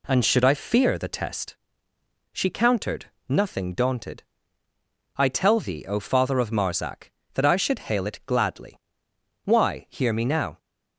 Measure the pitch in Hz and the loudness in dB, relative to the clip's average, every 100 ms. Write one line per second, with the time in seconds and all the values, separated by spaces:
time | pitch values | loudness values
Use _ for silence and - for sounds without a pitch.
0 | - 131 - 127 127 147 - 240 247 90 | 2 2 4 4 4 2 2 4 4 2
1 | 92 - - - - - _ _ _ _ | -4 -4 -6 -6 -12 -16 _ _ _ _
2 | _ _ _ - - - 240 240 - 78 | _ _ _ -4 -4 2 2 2 -2 -6
3 | - _ - 143 202 - 90 90 127 123 | -8 _ -2 0 0 -2 -4 0 0 -2
4 | - - _ _ _ _ _ _ _ _ | -8 -12 _ _ _ _ _ _ _ _
5 | _ - 139 - 190 226 113 78 - 104 | _ -2 -2 2 2 2 -2 -8 -4 -6
6 | - 131 127 131 113 107 92 87 76 - | 0 0 2 0 0 0 0 -2 -6 -8
7 | - _ _ - 143 185 - 262 - 104 | -20 _ _ 0 2 2 0 -4 -2 -2
8 | 95 - - 123 101 - 57 58 _ _ | -2 -8 -2 0 0 -4 -20 -20 _ _
9 | _ _ _ _ - 226 123 71 - - | _ _ _ _ 2 4 4 -2 -12 -2
10 | 123 110 120 156 95 - _ _ _ | 0 0 0 0 -4 -8 _ _ _